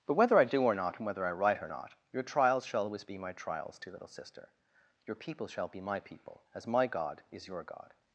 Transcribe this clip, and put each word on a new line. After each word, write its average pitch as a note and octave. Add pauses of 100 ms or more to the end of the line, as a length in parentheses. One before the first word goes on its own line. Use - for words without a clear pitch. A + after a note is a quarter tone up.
But D3
whether A3+
I C3+
do C3+
or A#2
not F#2
and -
whether F#2+
I F2+
write F#2+
or D#2+
not, - (180)
your B2+
trials B2+
shall G#2+
always G#2
be G2+
my F#2
trials, -
dear F2+
"Little -
Sister," - (560)
your -
people D3+
shall F#2
be F#2+
my G2
people, - (100)
as G2+
my B2
God D#2+
is -
your F#2
God. - (200)